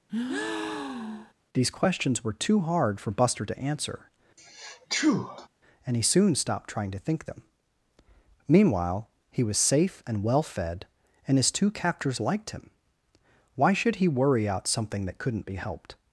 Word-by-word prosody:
These 125 -1 +3
questions 135 - 0
were 110 -1 -3
too 215 - +2
hard 160 - 0
for 115 - -5
Buster 120 -1 +1
to 110 +1 -7
answer, 145 +2 -5 1.8
and 125 - -1
he 115 - -1
soon 180 - +6
stopped - - -2
trying 105 -3 -5
to 100 - -8
think 160 +8 -4
them. - - -13 1.1
Meanwhile, 110 - +4 0.2
he 130 - 0
was 105 -2 0
safe 165 +7 +4
and 110 -4 -4
well 130 +7 +3
fed, 85 - -7 0.4
and 135 - +4
his 130 -3 +5
two 200 +1 +2
captors 170 - -2
liked 210 +4 -2
him. - - -14 0.9
Why - - +5
should 225 +3 +1
he 185 -3 +3
worry 130 -6 +2
out 100 +2 -4
something 105 -3 -1
that 90 - -10
couldn't 105 -7 -4
be 95 - -9
helped? 95 - -10
125 Hz, 150 wpm, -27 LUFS, 105-170 Hz, 1.8 s, soon